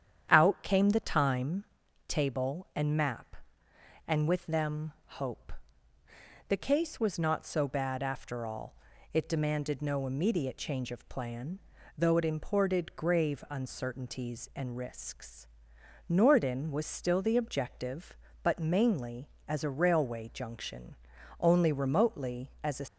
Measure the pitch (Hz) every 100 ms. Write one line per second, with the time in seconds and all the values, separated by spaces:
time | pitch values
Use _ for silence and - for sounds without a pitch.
0 | _ - - 160 170 - - 190 202 214
1 | - 156 139 127 131 185 - _ _ _
2 | - - 139 127 131 156 - - 147 151
3 | 147 117 - - - _ _ - - -
4 | - 151 151 180 - 160 151 151 156 -
5 | _ - 131 - - - - _ _ _
6 | _ - - - - 196 - 294 339 -
7 | 214 - 160 156 - 156 143 139 135 131
8 | 135 135 - 123 113 110 113 - - -
9 | - 160 - 156 151 151 147 135 147 143
10 | 135 135 190 190 131 - - 135 127 120
11 | - - 120 117 135 190 - - - -
12 | 165 165 160 156 - 202 196 185 160 -
13 | 160 175 156 143 - 139 131 - 127 131
14 | 127 - 123 117 - - 127 123 123 -
15 | - - - - - - - - - -
16 | - 170 240 277 135 127 156 143 156 -
17 | 180 180 196 233 233 143 123 - 127 143
18 | - - - - 175 - 160 185 240 170
19 | 120 120 143 - - 151 151 135 175 170
20 | 131 117 113 - 117 117 - 120 120 -
21 | - - - - 170 175 170 139 135 151
22 | 226 - 131 123 127 - 151 139 139